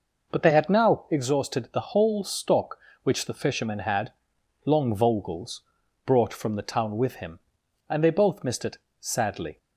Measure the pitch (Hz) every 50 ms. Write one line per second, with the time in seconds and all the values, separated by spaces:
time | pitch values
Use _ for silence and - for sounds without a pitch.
0 | _ _ _ _ _ _ - 151 - 170 151 151 151 - 190 220 233 208 156 -
1 | - _ 170 143 127 123 147 139 127 - - 135 117 - - 123 - - - 208
2 | 214 - 107 104 95 - - - - - 175 117 - - - _ _ - _ _
3 | _ 135 127 - - - 117 - - 143 127 - 123 113 107 101 98 110 101 101
4 | 113 - _ _ _ _ _ _ _ _ _ _ _ 135 151 156 139 120 107 98
5 | 117 120 117 104 95 - 82 85 110 - - - _ _ _ _ _ _ _ _
6 | _ - 135 123 113 - - - - 113 107 104 - - - 120 113 107 104 107
7 | 127 127 - - 98 82 82 - _ _ _ _ _ _ _ _ _ _ 156 151
8 | 156 165 160 196 208 196 - - - 131 117 - - 110 - - _ _ _ _
9 | - - - 131 113 104 92 - 87 78 76 _ _ _ _